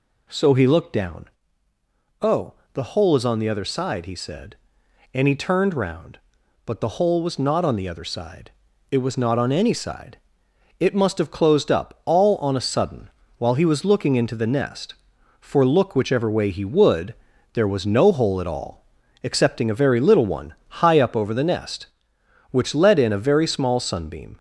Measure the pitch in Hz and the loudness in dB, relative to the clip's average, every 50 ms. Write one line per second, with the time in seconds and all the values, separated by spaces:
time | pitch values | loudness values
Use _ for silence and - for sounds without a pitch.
0 | _ _ _ _ _ _ - - - 143 135 131 135 127 147 - 123 - - 110 | _ _ _ _ _ _ -6 2 4 4 6 6 4 4 4 2 0 -2 -6 -4
1 | 95 87 80 82 85 _ _ _ _ _ _ _ _ _ _ _ _ _ _ _ | -4 -4 -10 -14 -18 _ _ _ _ _ _ _ _ _ _ _ _ _ _ _
2 | _ _ _ _ - 220 202 120 90 - _ _ _ _ _ 139 123 - - 208 | _ _ _ _ -2 0 0 0 -2 -8 _ _ _ _ _ -10 -10 -2 0 2
3 | 208 185 151 131 113 123 117 110 110 107 107 104 95 - - - 180 185 127 90 | 4 4 2 2 2 0 -2 0 -2 -2 -4 -4 -6 -6 -6 -6 -6 -6 -6 -8
4 | 82 95 92 - - - 80 - - 101 - _ _ _ _ _ _ _ _ _ | -8 -10 -12 -12 -12 -14 -14 -14 -16 -20 -20 _ _ _ _ _ _ _ _ _
5 | _ _ - 127 135 143 139 139 - - 185 185 196 202 175 135 101 85 82 82 | _ _ -4 0 0 0 0 -2 -2 -2 0 0 0 0 -2 -4 -6 -6 -8 -14
6 | 73 - - _ _ _ _ _ _ _ _ _ _ - 117 - - 113 - - | -18 -20 -20 _ _ _ _ _ _ _ _ _ _ -10 -6 -4 -4 -6 -2 -2
7 | 175 170 175 170 165 175 - - 135 143 151 170 175 156 120 101 95 90 85 - | 0 0 0 0 -2 -4 -4 -2 -2 0 0 0 0 0 -2 -2 -4 -6 -8 -10
8 | - - - - 82 82 85 - - - _ _ _ _ _ _ _ _ - 135 | -12 -12 -10 -12 -12 -14 -16 -20 -20 -20 _ _ _ _ _ _ _ _ -2 -2
9 | 127 131 - 131 123 117 117 120 120 123 135 165 214 240 170 - - - 65 - | -2 -2 -2 -2 0 0 2 2 0 0 0 0 0 0 0 -2 -6 -10 -12 -12
10 | - - - _ _ _ _ _ _ _ _ _ _ _ _ _ 165 190 185 202 | -16 -20 -20 _ _ _ _ _ _ _ _ _ _ _ _ _ -2 0 2 2
11 | 190 185 - - 165 - - - 170 156 151 143 - - 143 92 - - - _ | 2 2 2 -2 -4 -4 0 2 4 4 4 4 2 0 -2 -2 -2 -6 -16 _
12 | _ 143 165 180 202 208 202 - - 139 135 127 - - - 127 101 78 - 55 | _ 0 2 4 4 4 2 0 -2 -2 -2 -2 -4 -2 -2 -2 -2 -2 -6 -16
13 | - - _ _ _ _ _ _ 120 120 123 139 175 165 156 143 - 190 208 202 | -18 -20 _ _ _ _ _ _ 0 0 2 2 2 2 0 0 2 0 0 2
14 | - 147 135 123 120 113 120 110 113 110 135 139 - - - - - - - _ | 2 0 2 2 0 -2 -2 -2 -2 0 0 -2 -4 -6 -10 -14 -16 -18 -18 _
15 | _ _ _ _ _ _ _ _ _ - - 143 131 127 143 190 190 190 - 135 | _ _ _ _ _ _ _ _ _ 0 2 4 4 6 4 2 2 2 0 -2
16 | 120 - 139 123 113 110 107 110 104 104 87 98 101 95 120 196 208 151 95 82 | 0 0 0 0 0 0 0 0 0 0 -2 -4 -8 -2 2 4 4 4 4 0
17 | 87 110 - _ _ _ _ _ _ _ _ 120 110 98 98 98 90 104 104 123 | -4 -10 -14 _ _ _ _ _ _ _ _ -2 0 0 0 -2 -2 0 2 4
18 | 170 208 190 135 120 101 95 92 90 87 78 69 - - - _ _ _ _ _ | 4 4 4 2 0 0 0 -2 -4 -6 -6 -8 -10 -12 -16 _ _ _ _ _
19 | _ _ _ _ - 123 - - 160 139 - - 123 113 107 110 143 135 123 117 | _ _ _ _ -10 -6 0 0 0 0 2 -2 -2 -2 0 2 2 4 4 4
20 | 131 190 226 175 120 95 80 65 73 71 - _ _ _ - - - 170 160 151 | 4 4 4 4 4 0 -4 -6 -8 -14 -18 _ _ _ -4 2 2 4 6 4
21 | 127 113 - 117 104 98 110 120 147 170 165 85 - - - - - _ _ _ | 4 2 0 -4 -2 -2 -2 -2 -2 -2 -2 -4 -6 -12 -14 -16 -16 _ _ _
22 | _ _ _ _ _ _ _ _ _ _ - 127 117 - - 143 180 208 208 151 | _ _ _ _ _ _ _ _ _ _ -2 -2 -2 0 0 2 4 4 4 4
23 | 123 110 104 98 110 139 143 156 160 156 - - 135 127 123 123 - - - 87 | 2 2 0 0 0 0 2 2 0 -2 -2 -2 -2 -2 -2 -2 -2 -4 -6 -6
24 | 80 78 78 78 55 53 50 - | -8 -10 -12 -14 -16 -16 -18 -20